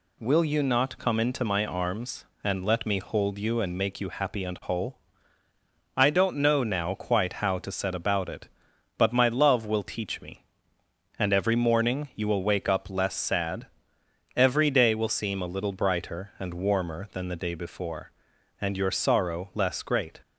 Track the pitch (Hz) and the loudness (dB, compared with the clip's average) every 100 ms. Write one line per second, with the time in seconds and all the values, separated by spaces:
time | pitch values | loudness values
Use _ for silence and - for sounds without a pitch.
0 | _ _ 113 156 160 151 139 123 131 - | _ _ 0 2 2 0 2 0 0 -2
1 | - 113 117 127 110 101 104 87 90 104 | 0 2 0 0 0 0 0 -2 -2 -2
2 | 120 - - _ 104 95 92 113 110 98 | -8 -12 -16 _ -2 -2 0 0 0 -2
3 | - 110 101 98 107 117 92 90 98 - | 0 0 0 -2 -2 -2 -2 -2 -4 -4
4 | 95 - 95 98 90 90 - 90 107 - | -8 -4 -4 -4 -6 -6 -4 -2 -2 -8
5 | _ _ _ _ _ _ _ _ _ - | _ _ _ _ _ _ _ _ _ 2
6 | 139 156 190 165 147 147 117 92 85 95 | 2 4 2 2 2 2 2 0 -2 -4
7 | - 113 92 - 101 92 104 - 98 90 | 0 0 0 -2 -2 -2 -4 -4 -4 -2
8 | 95 101 87 73 - _ _ _ _ - | 0 0 -2 -10 -14 _ _ _ _ 2
9 | 113 120 120 120 147 123 107 107 - - | 2 4 2 4 4 4 2 -2 -2 -6
10 | 107 - 78 - _ _ _ _ _ _ | -6 -8 -12 -18 _ _ _ _ _ _
11 | _ - 101 98 101 117 120 113 117 135 | _ -2 2 4 4 4 4 4 2 0
12 | 147 - 104 101 95 101 - 95 - 95 | -6 -4 0 0 2 0 2 0 0 -2
13 | 95 - - 92 82 92 123 _ _ _ | -2 -2 -2 -2 -2 -6 -10 _ _ _
14 | _ _ _ - 131 135 151 135 120 110 | _ _ _ 2 4 4 2 4 4 2
15 | 110 - 101 98 90 95 101 95 98 90 | -2 -2 -4 -2 -2 -2 -2 0 2 2
16 | - 85 101 - 92 87 98 98 87 80 | -2 -8 -8 -8 -8 -2 0 0 0 -6
17 | 98 95 92 87 87 82 87 - 87 78 | -8 -6 -6 -4 -4 -4 -8 -6 -6 -6
18 | - _ _ _ _ _ 101 95 95 - | -12 _ _ _ _ _ -4 0 -2 0
19 | - 117 90 85 98 107 92 - - 120 | 2 2 2 -4 -6 -2 -2 -2 -4 -4
20 | 80 - _ | -4 -14 _